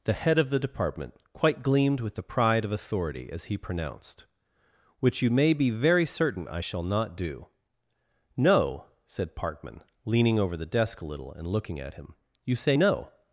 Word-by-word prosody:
The - - +1
head 160 -1 +2
of 150 -5 +3
the 135 0 +1
department 135 0 -4 0.2
quite 155 -2 +2
gleamed 140 -1 +3
with 105 -2 -6
the - - -7
pride 115 -2 +2
of 105 - -6
authority 85 - -4
as - - -9
he 105 - -4
pronounced: 80 -9 -8 0.7
"Which 125 -1 +2
you 125 - +4
may 140 +7 +5
be 140 -4 +2
very 160 +10 +4
certain 140 - -1
I 85 +2 -6
shall 85 0 -4
not 100 0 -2
do." 85 -7 -7 0.9
"No?" - - +4 0.2
said - - -6
Parkman, - - -8 0.2
leaning 115 0 +4
over 95 -4 0
the 80 -1 -7
desk 115 +6 -1
a - - -9
little 70 -3 -10
and 85 -1 -11
looking 95 -5 -3
at 70 0 -10
him. - - -17 0.3
"You 125 - 0
say 135 +3 +3
no?" 190 +8 +3
110 Hz, 185 wpm, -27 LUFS, 85-135 Hz, 0.9 s, may